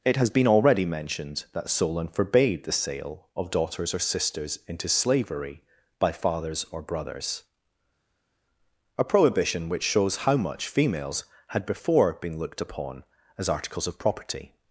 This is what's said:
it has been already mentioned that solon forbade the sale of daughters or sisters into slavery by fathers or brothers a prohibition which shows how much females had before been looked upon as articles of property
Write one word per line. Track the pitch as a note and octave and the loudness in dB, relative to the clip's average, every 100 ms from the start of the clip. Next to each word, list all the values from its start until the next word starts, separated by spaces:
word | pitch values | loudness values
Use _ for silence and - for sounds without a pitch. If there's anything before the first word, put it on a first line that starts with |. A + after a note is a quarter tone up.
it | C3 C3 | 2 4
has | A#2 | 4
been | C3 B2+ | 4 6
already | G#2+ C3+ G2+ | 8 8 4
mentioned | F2+ D#2+ D2+ - D2 D2 - | 0 -2 -6 -8 -8 -10 -8
that | F2 - | -8 -4
solon | - E2+ E2 E2 | 0 0 0 -4
forbade | - G2+ B2 C3+ E2 | -2 4 4 4 0
the | - | -4
sale | - - C#2 C#2+ D#2 _ | -4 -4 -6 -8 -12 _
of | - F2 | -8 -2
daughters | F2 D#2+ - E2+ | 0 -2 -4 -4
or | F2+ | -2
sisters | - D#2 - D#2+ D2+ - - | -2 -2 -2 -4 -8 -8 -8
into | E2 F2 | -8 -2
slavery | - B2 C3+ A2 D2 C#2 D2 _ _ _ _ | 0 2 0 0 -6 -8 -12 _ _ _ _
by | F2 | 0
fathers | D#2 F#2 E2 D#2+ D#2 - | 2 -2 0 -4 -6 -8
or | E2 | -10
brothers | D#2 E2 C#2+ C#2 - - _ _ _ _ _ _ _ _ _ _ _ _ _ _ _ - | -6 -6 -6 -8 -8 -8 _ _ _ _ _ _ _ _ _ _ _ _ _ _ _ -4
a | |
prohibition | C3 G3+ D3+ G2+ E2+ F2 E2 | 2 6 6 4 0 -2 -4
which | F2 | -4
shows | - G#2+ G2 - | 0 2 2 0
how | - | 2
much | C#3 E2+ - - | 2 0 -4 -2
females | - D3 D#2+ C#2+ D2 - _ _ | 0 0 -2 -4 -8 -10 _ _
had | G#2 F#2+ | -4 -4
before | G2+ - D#3+ F#2 | -4 2 4 4
been | D#2 F2 D#2+ | 2 -8 -6
looked | D#2 - | -6 -6
upon | - - C#2 C2 _ _ _ - | -8 -6 -8 -10 _ _ _ -6
as | F#2+ | -2
articles | D2 - - F2 | -2 -4 -6 -6
of | - | 0
property | G#2+ - - - - _ _ | 0 0 -8 -12 -12 _ _